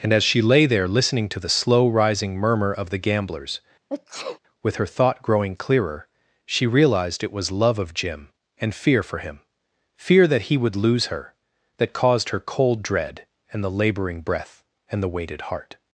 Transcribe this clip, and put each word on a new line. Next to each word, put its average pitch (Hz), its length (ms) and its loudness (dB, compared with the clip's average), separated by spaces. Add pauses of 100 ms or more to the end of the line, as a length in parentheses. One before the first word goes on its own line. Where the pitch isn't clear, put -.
And 110 80 2
as 110 120 4
she - 180 2
lay 131 240 6
there 107 220 2
listening 110 420 0
to 98 100 -8
the 87 100 -8
slow 123 380 2
rising 107 480 0
murmur 104 360 0
of 98 180 -6
the 98 80 -4
gamblers, 92 640 -4 (1000)
with 107 140 -2
her 104 100 -2
thought - 360 0
growing 104 340 0
clearer, 90 520 -2 (380)
she - 220 -2
realized 113 560 2
it 90 80 -6
was 95 200 -6
love 107 280 0
of 82 140 -6
Jim 78 360 -8 (300)
and 110 140 -4
fear 131 300 2
for - 160 -8
him 76 200 -12 (560)
fear 180 300 6
that 131 160 2
he 143 140 0
would 117 180 0
lose 113 320 2
her 73 260 -10 (440)
that 113 160 0
caused 123 380 2
her 98 100 -4
cold 120 420 0
dread 80 400 -4 (300)
and 104 100 -6
the 98 80 -2
laboring 98 500 -2
breath 80 400 -6 (300)
and 104 100 -2
the 95 80 0
weighted 85 340 -8
heart. - 340 -10 (160)